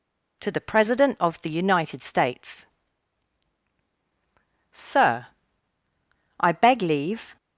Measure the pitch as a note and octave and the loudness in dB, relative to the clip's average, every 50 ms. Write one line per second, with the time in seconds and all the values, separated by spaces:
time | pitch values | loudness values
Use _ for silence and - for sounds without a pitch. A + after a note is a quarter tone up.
0 | _ _ _ _ _ _ _ _ - G#3 D#3 D3+ _ - - A3 G#3+ G#3+ B3 A3+ | _ _ _ _ _ _ _ _ -8 -6 -6 -6 _ 0 2 2 2 2 2 2
1 | C#4 F3+ - _ E3+ E3+ D#3+ - - E3 D3+ E3 F#3 G3 F#3+ F3 D#3+ - - C3 | 2 0 2 _ -2 -2 -2 -4 -10 -6 -4 -2 0 2 2 0 0 -4 -10 -14
2 | - - - F3+ D3+ B2+ B2 _ - - - - - _ _ _ _ _ _ _ | -14 -4 0 0 0 0 -2 _ -16 -18 -18 -18 -20 _ _ _ _ _ _ _
3 | _ _ _ _ _ _ _ _ _ _ _ _ _ _ _ _ _ _ _ _ | _ _ _ _ _ _ _ _ _ _ _ _ _ _ _ _ _ _ _ _
4 | _ _ _ _ _ _ _ _ _ _ _ _ _ _ _ - - - - C#4+ | _ _ _ _ _ _ _ _ _ _ _ _ _ _ _ -14 -12 -2 2 2
5 | B3 D3 A#2 B2 A#2+ - _ _ _ _ _ _ _ _ _ _ _ _ _ _ | 2 2 2 -2 -8 -16 _ _ _ _ _ _ _ _ _ _ _ _ _ _
6 | _ _ _ _ _ _ _ - - F3 E3 - - A#3+ C4 A#3 F#3+ E3 D#3 C#3+ | _ _ _ _ _ _ _ -2 -2 -2 2 4 4 4 4 2 0 -2 0 -2
7 | C#3+ E3+ A3 A3+ - - - _ _ _ _ | -2 -4 -6 -8 -10 -20 -20 _ _ _ _